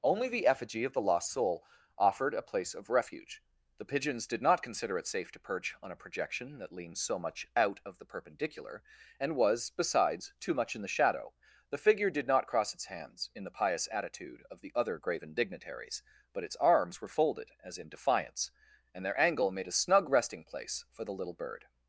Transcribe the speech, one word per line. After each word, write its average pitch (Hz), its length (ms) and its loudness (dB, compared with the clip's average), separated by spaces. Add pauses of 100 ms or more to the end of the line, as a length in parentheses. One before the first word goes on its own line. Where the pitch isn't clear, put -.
Only 208 260 2
the 165 180 2
effigy 117 360 2
of 131 100 -2
the 131 80 0
Lost 87 300 2
Soul 95 320 0 (340)
offered 101 360 4
a - 80 -2
place 95 320 -4
of 98 160 -12
refuge. - 540 0 (340)
The 110 80 -10
pigeons 139 400 -2
did 113 160 -4
not 160 220 6
consider 104 340 -4
it 82 80 -4
safe 92 260 -4
to - 80 -18
perch - 420 -4
on 98 100 -10
a 87 40 -8
projection 123 640 -6
that 95 160 -10
leaned 87 240 -8
so 101 220 -2
much 82 260 -6 (100)
out 104 300 4
of 95 140 -14
the - 60 -14
perpendicular, 85 760 -8 (360)
and 147 160 -2
was, 117 340 4
besides, 95 720 2
too 185 140 -2
much 123 220 0
in 110 60 -6
the 98 60 -6
shadow. 104 460 2 (360)
The 143 80 -4
figure 208 320 4
did 139 180 -2
not 131 200 4
cross 110 260 2
its - 120 -12
hands 85 500 -10
in 104 80 -10
the 92 80 -8
pious 92 400 0
attitude 90 580 -6
of - 120 -14
the 98 140 -12
other 110 220 2
graven 80 380 -4
dignitaries, 82 680 -6 (300)
but 90 120 -6
its - 120 -10
arms 117 460 4
were 104 60 -10
folded 147 440 0 (100)
as 92 160 -12
in 80 100 -12
defiance - 640 -2 (400)
and 95 140 -8
their 98 140 -2
angle 139 320 2
made 92 160 -6
a 90 40 -8
snug 190 380 4
resting 117 340 2
place - 460 -10
for - 140 -10
the 101 100 -6
little 87 200 -6
bird. 60 340 -10 (200)